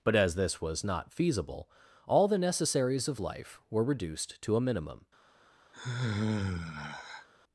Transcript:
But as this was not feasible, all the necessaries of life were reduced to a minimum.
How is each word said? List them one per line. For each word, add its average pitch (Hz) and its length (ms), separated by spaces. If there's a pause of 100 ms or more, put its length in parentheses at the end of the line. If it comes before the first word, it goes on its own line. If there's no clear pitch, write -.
But 110 120
as 95 200
this 92 260
was 80 220
not 90 300
feasible, 120 560 (380)
all 175 200
the 202 120
necessaries 143 680
of 120 140
life - 500
were 110 140
reduced 104 600
to 107 120
a 117 60
minimum. 82 440 (2500)